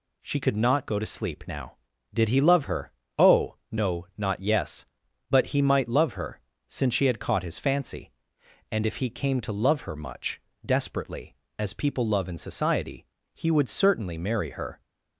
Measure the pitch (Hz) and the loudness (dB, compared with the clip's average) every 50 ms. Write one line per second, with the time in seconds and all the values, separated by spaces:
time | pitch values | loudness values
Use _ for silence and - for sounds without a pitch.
0 | _ _ _ _ _ - - 143 - 131 110 107 113 120 135 143 - - 110 104 | _ _ _ _ _ -6 -6 0 0 0 0 2 2 2 2 0 0 -2 -2 -2
1 | 107 - - - 113 90 76 _ - - 80 73 65 64 _ _ _ _ _ _ | 0 -2 -2 -2 -2 -4 -4 _ -8 -8 -8 -8 -8 -10 _ _ _ _ _ _
2 | _ _ - 113 113 107 123 135 139 165 180 170 139 - 85 73 69 - _ _ | _ _ 0 0 2 4 4 4 6 6 4 4 2 -2 -4 -4 -4 -8 _ _
3 | _ _ _ - 170 190 143 90 73 - - _ _ _ 113 107 107 95 87 85 | _ _ _ 4 6 6 6 6 2 -4 -8 _ _ _ -4 -2 0 0 -2 -4
4 | 87 - _ - 104 98 92 - 95 101 107 98 76 - - - - _ _ _ | -8 -12 _ -4 -2 -2 -2 -2 0 0 0 0 0 -2 -4 -6 -6 _ _ _
5 | _ _ _ _ _ _ 139 131 - - - 143 139 139 139 139 120 - 117 139 | _ _ _ _ _ _ 2 2 2 2 0 0 2 4 2 2 0 2 2 2
6 | 165 135 - 98 82 62 60 _ _ _ _ _ _ _ - - 135 127 - - | 2 2 -2 -6 -6 -8 -8 _ _ _ _ _ _ _ -2 0 0 0 2 2
7 | 139 131 120 - - - 110 92 87 87 - - - 135 139 143 131 - - 73 | 0 0 0 0 -2 0 0 0 0 -2 -6 -2 -2 -2 -2 0 -2 -4 -6 -6
8 | - _ _ _ _ _ _ _ _ - - _ _ _ 110 110 107 110 - - | -10 _ _ _ _ _ _ _ _ -20 -20 _ _ _ -2 0 0 0 0 -2
9 | 135 120 - - - 139 135 127 - - 101 101 110 135 156 143 - 95 80 76 | -4 -4 -4 -4 -2 0 0 -2 -2 -4 -4 0 2 2 2 0 -2 -8 -8 -6
10 | 76 65 - - - - - - _ _ _ _ - - 127 139 - - - 101 | -8 -10 -10 -8 -8 -8 -8 -8 _ _ _ _ -2 0 0 0 0 -2 -4 -6
11 | 80 - 87 71 64 - _ _ _ _ _ - 107 101 - - - 143 - - | -6 -4 -8 -10 -10 -12 _ _ _ _ _ -4 -4 -4 -2 -2 -2 -2 0 0
12 | 120 107 107 98 90 90 87 82 - 95 - - 151 160 165 104 76 - 65 - | 0 2 2 0 0 -2 -4 -6 -4 -2 0 0 0 2 0 0 -2 -4 -10 -12
13 | _ _ _ _ _ _ _ - - 160 160 151 139 - - - - 196 175 - | _ _ _ _ _ _ _ -4 0 2 2 2 2 2 2 4 4 2 2 2
14 | 104 90 85 82 85 101 117 107 85 71 65 - 78 60 - _ _ _ _ _ | -2 -4 -4 -4 -2 0 0 0 -2 -4 -4 -6 -6 -8 -8 _ _ _ _ _
15 | _ _ _ | _ _ _